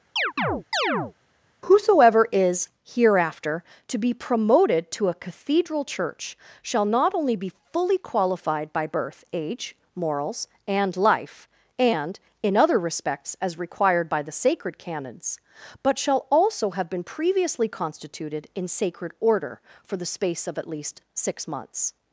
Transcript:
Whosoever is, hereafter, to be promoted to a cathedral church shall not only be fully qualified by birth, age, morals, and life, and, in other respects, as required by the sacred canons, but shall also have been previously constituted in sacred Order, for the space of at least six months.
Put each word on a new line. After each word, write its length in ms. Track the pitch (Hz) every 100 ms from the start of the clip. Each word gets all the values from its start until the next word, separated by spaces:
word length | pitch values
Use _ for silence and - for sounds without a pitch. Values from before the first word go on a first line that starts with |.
| _ - - - 605 269 - - 453 240 139 _ _ _ _ _
Whosoever 640 | - 403 427 370 233 220 220
is, 380 | 196 185 180 - _
hereafter, 800 | - - 233 196 165 - 156 160 _ - -
to 100 | 233
be 140 | 240
promoted 800 | 233 - 233 214 277 370 170 170
to 160 | - 196
a 60 |
cathedral 720 | 165 185 - - 311 349 311 269
church 500 | - 170 - - - - -
shall 220 | - 220
not 300 | 208 233 330
only 220 | 415 277 214
be 160 | 185 _ _
fully 240 | 339 359 381
qualified 760 | - 233 185 180 - 156 151
by 160 | 160 156
birth, 380 | 165 127 - _
age, 420 | 180 156 240 - - _ -
morals, 500 | 160 143 147 - - _ -
and 260 | 196 196
life, 540 | 180 208 139 123 - - _ _ -
and, 420 | 247 170 151 190 _ _
in 160 | 208 196
other 200 | 311 247
respects, 560 | 170 - 156 143 - -
as 180 | 185 165
required 520 | 175 - 196 175 165
by 120 | 151
the 100 | 147
sacred 440 | - 254 320 180 -
canons, 640 | - 156 135 107 - - _ - - -
but 160 | 269 269
shall 280 | - 269 -
also 420 | 302 415 - 208
have 180 | 180 170
been 120 | 180
previously 680 | 180 - 339 392 359 - 220
constituted 760 | - 165 - 151 - 156 151 151
in 140 | - 180
sacred 440 | - 190 - 170 -
Order, 440 | 226 208 143 113 _ - _
for 100 | 185
the 100 | 175
space 400 | - 185 165 -
of 120 | 160
at 100 | -
least 320 | 156 147 - _
six 340 | - - - -
months. 460 | 139 - - - _ _